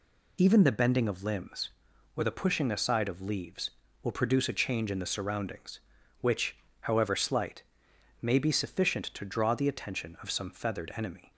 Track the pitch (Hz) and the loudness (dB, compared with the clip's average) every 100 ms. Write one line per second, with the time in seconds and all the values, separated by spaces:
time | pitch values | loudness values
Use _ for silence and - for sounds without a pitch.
0 | _ _ _ - 180 214 156 110 123 127 | _ _ _ 2 6 8 6 6 2 4
1 | 110 92 101 101 - - - _ _ _ | 2 -2 -2 -2 -6 -10 -12 _ _ _
2 | _ - 110 - 190 - 135 104 - 117 | _ -4 -4 0 -2 0 0 0 0 0
3 | 101 90 95 104 87 - - _ _ _ | 0 -4 -4 -4 -4 -10 -12 _ _ _
4 | 123 - 120 131 - 104 - 117 107 95 | -6 0 2 2 2 -2 -2 0 0 -2
5 | 90 - 101 104 95 90 - - _ _ | -2 -4 -2 -2 -4 -8 -16 -20 _ _
6 | _ _ 123 113 - - _ _ - 113 | _ _ 0 0 -2 -6 _ _ 0 2
7 | 104 98 - 127 104 - _ _ _ _ | 2 0 0 0 -2 -8 _ _ _ _
8 | _ _ 117 131 151 - - - 185 110 | _ _ 2 2 2 0 -2 0 0 0
9 | - - 98 113 110 117 139 - - 92 | -8 -10 -6 0 0 2 0 -2 -8 -8
10 | 85 85 101 - 95 - 113 98 80 - | -8 -12 -8 -6 -6 -4 -4 -4 -6 -6
11 | 104 90 - | -6 -8 -20